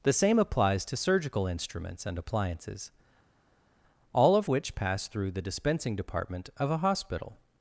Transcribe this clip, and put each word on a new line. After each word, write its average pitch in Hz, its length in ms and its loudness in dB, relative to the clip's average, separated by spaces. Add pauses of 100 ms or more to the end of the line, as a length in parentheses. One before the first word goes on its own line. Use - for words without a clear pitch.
The 139 100 4
same 220 260 4
applies 98 460 4
to - 120 -6
surgical 156 480 0
instruments 87 600 -6
and 90 100 -4
appliances, 98 760 -4 (1200)
all 139 200 8
of 208 140 2
which 139 300 -2
pass 98 320 -2
through 98 240 -2
the 92 100 -4
Dispensing 120 540 -2
Department 90 600 -6
of 139 120 0
a 160 80 0
hospital. 180 600 -4 (220)